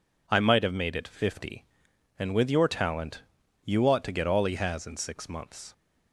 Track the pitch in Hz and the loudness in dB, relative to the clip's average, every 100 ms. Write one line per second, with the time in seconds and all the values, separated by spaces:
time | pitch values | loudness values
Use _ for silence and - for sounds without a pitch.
0 | _ _ _ 101 107 117 101 92 85 82 | _ _ _ 2 6 6 4 -2 -2 -4
1 | - - 101 - - - _ _ _ _ | -8 -2 -2 -2 -12 -12 _ _ _ _
2 | _ - 95 101 127 147 165 - 92 80 | _ -8 -2 2 2 2 2 0 -2 -2
3 | 80 - _ _ _ _ - 104 127 131 | -6 -10 _ _ _ _ -2 2 4 2
4 | - 90 85 101 98 92 92 80 82 78 | 0 -2 2 2 2 0 -2 -4 -8 -10
5 | - - - 82 67 - - _ _ _ | -10 -10 -10 -10 -10 -16 -20 _ _ _
6 | _ | _